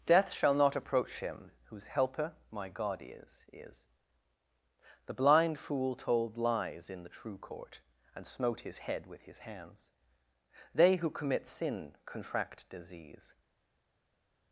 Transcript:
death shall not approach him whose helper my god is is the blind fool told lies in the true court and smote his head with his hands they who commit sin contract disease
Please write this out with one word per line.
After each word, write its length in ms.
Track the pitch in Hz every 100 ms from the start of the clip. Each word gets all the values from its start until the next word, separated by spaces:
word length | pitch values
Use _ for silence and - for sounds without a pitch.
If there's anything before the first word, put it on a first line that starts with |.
death 280 | - 175 196
shall 220 | - 147
not 200 | 143 143
approach 440 | 139 - 131 - -
him 320 | 90 78 90 _
whose 220 | - 107 -
helper 460 | 147 131 135 156 - _
my 180 | 107 95
god 340 | 95 107 92
is 400 | 64 53 - - -
is 320 | - - - - _ _ _ _ _ _ _ _ _ - -
the 80 | -
blind 460 | 107 135 156 165 151
fool 360 | - 143 131
told 420 | 127 - 117 113 113
lies 520 | 117 113 90 78 85
in 140 | 92
the 60 | 87
true 280 | - 117 98
court 440 | - - - - _ _ _
and 100 | -
smote 360 | 92 - 123 113
his 180 | 98 90
head 260 | - 92 87
with 140 | 90
his 180 | - -
hands 520 | - 98 87 104 - _ _ _ _ _ _ - -
they 240 | 135 180 185
who 120 | 160
commit 380 | - 147 127 -
sin 460 | - 160 104 76 -
contract 640 | - 113 98 113 92 - -
disease 680 | 90 85 87 76 - - _ _ _ _ _ _ _ _ _ _ _ _